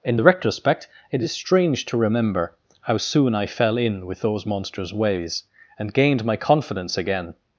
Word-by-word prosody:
In 120 -2 0
the 110 - +1
retrospect 185 0 +4 0.2
it - - -1
is - - -2
strange 180 -8 +2
to 120 - -2
remember 105 -6 +1 0.3
how - - +1
soon 130 -7 +2
I 105 -1 0
fell 115 +2 +1
in 105 -6 -1
with 95 0 -9
those 105 -4 -2
monsters' 100 -2 -5
ways, 95 -6 -1 0.3
and 105 -1 -7
gained 135 -4 +4
my 110 -1 +1
confidence 105 - 0
again. 90 -4 -3
105 Hz, 175 wpm, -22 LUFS, 95-120 Hz, 0.3 s, retrospect